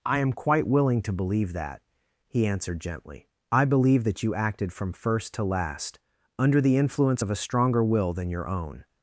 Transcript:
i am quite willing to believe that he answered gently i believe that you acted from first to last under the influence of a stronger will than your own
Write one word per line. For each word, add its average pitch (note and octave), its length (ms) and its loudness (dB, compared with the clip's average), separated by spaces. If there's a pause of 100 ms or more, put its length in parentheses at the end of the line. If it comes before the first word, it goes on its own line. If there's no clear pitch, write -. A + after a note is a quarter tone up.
i C3 120 0
am C3+ 160 2
quite D3+ 320 0
willing B2+ 380 2
to G#2 100 -4
believe F#2+ 400 -2
that D2 300 -8 (420)
he A2+ 220 0
answered F2+ 340 -4
gently D2+ 460 -10 (240)
i B2+ 140 4
believe C3 380 4
that A2 200 -2
you A2 100 0
acted G2+ 400 -2
from F#2 200 -4
first A2+ 420 -4
to A2+ 80 -4
last F#2 560 -4 (400)
under C#3 200 4
the C3 180 4
influence C3+ 440 0
of G2+ 120 -2
a G#2 120 -4
stronger B2 400 2
will G#2+ 300 2
than F2 180 -4
your E2+ 160 -4
own D#2+ 380 -8 (180)